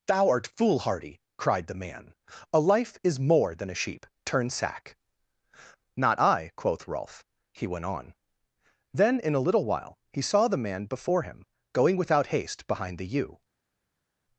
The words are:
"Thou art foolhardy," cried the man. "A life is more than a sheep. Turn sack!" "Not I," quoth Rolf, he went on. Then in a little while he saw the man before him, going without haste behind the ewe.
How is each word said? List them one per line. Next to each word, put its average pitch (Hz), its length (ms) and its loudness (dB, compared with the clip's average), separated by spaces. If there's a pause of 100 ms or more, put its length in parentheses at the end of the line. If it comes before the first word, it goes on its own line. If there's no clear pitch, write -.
"Thou 190 220 4
art 123 180 2
foolhardy," 110 720 0 (180)
cried 95 300 0
the 90 80 -8
man. 92 400 -12 (360)
"A 160 80 6
life 202 440 2
is 156 160 0
more 135 340 4
than 95 160 -8
a 90 60 -8
sheep. - 320 -8 (180)
Turn 123 240 0
sack!" - 480 -6 (1000)
"Not 123 240 2
I," 127 380 2
quoth - 320 -2
Rolf, 69 380 -10 (260)
he - 160 -8
went 87 160 -6
on. 82 320 -8 (800)
Then 233 260 2
in 156 160 -2
a 135 60 2
little 170 240 2
while 90 320 -4 (160)
he 139 80 -4
saw 214 280 2
the 196 100 0
man 101 260 -4
before 165 380 -2
him, 80 240 -12 (260)
going 156 240 4
without 165 320 2
haste - 400 -6
behind 92 320 -4
the 95 80 -8
ewe. 123 320 -4 (1000)